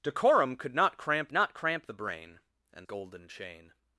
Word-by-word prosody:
Decorum 135 -2 +3
could 125 - -10
not 190 +6 +2
cramp 150 -1 -2
not - - +1
cramp 160 -1 -3
the - - -12
brain, 85 -5 -10 0.3
And 90 +1 -21
Golden 90 -2 -14
chain. 85 -2 -16
100 Hz, 165 wpm, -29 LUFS, -, 0.3 s, Decorum